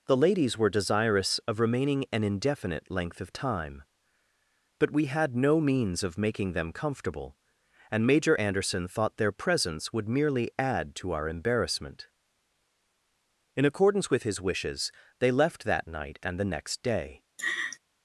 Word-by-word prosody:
The 135 - +5
ladies 155 - +4
were 110 -2 +4
desirous 105 -1 +2
of 115 -1 -2
remaining 135 +4 +2
an 115 -1 0
indefinite 100 - -2
length 85 -1 -5
of - - -10
time; 70 -3 -5 1.0
but 150 - +4
we 150 +1 +2
had 155 -2 0
no 145 +6 +4
means 125 - +1
of 90 -4 -4
making 105 -3 -1
them 80 -2 -3
comfortable, 145 -5 -6 0.5
and 110 +2 +2
Major 155 +2 +5
Anderson 95 -3 0
thought 110 +2 -2
their 105 -3 +1
presence 90 - 0
would 110 -2 -3
merely 130 -1 +1
add 125 - -1
to - - -6
our 75 +1 -3
embarrassment. 85 +10 -2 1.5
In 140 - +4
accordance 195 +6 +4
with - - +2
his 105 -5 -2
wishes, 70 - -2 0.3
they 125 +1 +4
left 150 +6 +2
that - - +1
night 75 -3 -10
and 90 +1 -4
the 100 -1 0
next - - -4
day. - - -4
110 Hz, 150 wpm, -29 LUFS, 95-140 Hz, 1.5 s, The